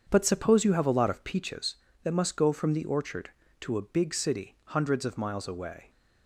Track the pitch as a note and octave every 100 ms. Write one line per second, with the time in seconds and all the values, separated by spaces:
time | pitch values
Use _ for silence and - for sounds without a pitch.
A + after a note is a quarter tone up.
0 | - G3+ G3+ F#3+ - A3 G#3 E3+ C#3+ B2+
1 | A2+ - - F#2 - - - - _ _
2 | E3 F3 F3+ - D3+ D3 D#3 D#3 - C#3+
3 | - - - _ _ _ - G#2+ G2+ E3
4 | E3+ - E3 A2+ F#2+ _ - D#3 C#3+ C3+
5 | B2+ A2 G#2 G2+ F#2+ F2+ F2 E2 - _
6 | _ _